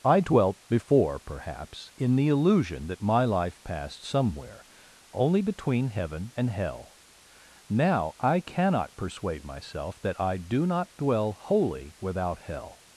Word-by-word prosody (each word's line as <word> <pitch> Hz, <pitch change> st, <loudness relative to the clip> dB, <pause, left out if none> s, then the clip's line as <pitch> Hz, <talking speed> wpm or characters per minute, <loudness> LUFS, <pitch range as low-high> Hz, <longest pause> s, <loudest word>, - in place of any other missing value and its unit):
I -, -, +7 dB
dwelt 100 Hz, -, +4 dB
before, 120 Hz, -, +3 dB
perhaps, -, -, -12 dB
in 125 Hz, -1 st, +2 dB
the 140 Hz, +3 st, +4 dB
illusion 145 Hz, -, +3 dB
that 90 Hz, -, -8 dB
my 110 Hz, +4 st, +4 dB
life 90 Hz, -6 st, -1 dB
passed -, -, -9 dB
somewhere 115 Hz, -, -2 dB, 0.5 s
only 160 Hz, +11 st, +3 dB
between 140 Hz, -, -1 dB
heaven 90 Hz, -1 st, -6 dB
and 125 Hz, 0 st, 0 dB
hell, 100 Hz, -5 st, -7 dB, 0.7 s
now 80 Hz, +1 st, +2 dB
I 160 Hz, +8 st, +3 dB
cannot 185 Hz, +1 st, 0 dB
persuade -, -, -6 dB
myself -, -, -10 dB
that -, -, -3 dB
I 95 Hz, -1 st, 0 dB
do 120 Hz, -, -1 dB
not 175 Hz, 0 st, -1 dB
dwell 110 Hz, -8 st, +1 dB
wholly 95 Hz, -, -1 dB
without 95 Hz, -2 st, -3 dB
hell. -, -, -12 dB
120 Hz, 140 wpm, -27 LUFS, 95-145 Hz, 0.7 s, I